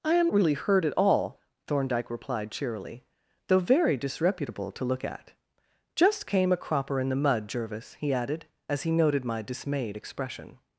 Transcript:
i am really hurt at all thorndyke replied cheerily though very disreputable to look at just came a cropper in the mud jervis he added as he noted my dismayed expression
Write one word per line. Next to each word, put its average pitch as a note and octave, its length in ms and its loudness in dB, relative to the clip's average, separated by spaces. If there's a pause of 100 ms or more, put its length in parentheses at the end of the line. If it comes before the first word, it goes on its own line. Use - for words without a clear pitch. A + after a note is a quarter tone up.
i D#4+ 120 2
am F4 160 4
really F3+ 220 4
hurt F#3 320 2
at D3 100 0
all C3 440 2 (280)
thorndyke C3 420 0
replied A#2 420 -4
cheerily A2+ 520 -6 (440)
though F#3 120 6
very A3+ 380 4
disreputable C3 760 -2
to - 140 -6
look B2+ 180 -2
at - 300 -10 (600)
just G4+ 320 2
came F#3 260 2
a F3+ 60 4
cropper C#3 420 -2
in C3 100 0
the C3 60 0
mud B2 340 0
jervis A2+ 460 -6
he C#3+ 180 -2
added B2+ 320 -4 (240)
as C#3+ 140 -4
he E3 80 0
noted D3 340 2
my A2+ 160 -2
dismayed B2 560 -4
expression - 640 -10 (180)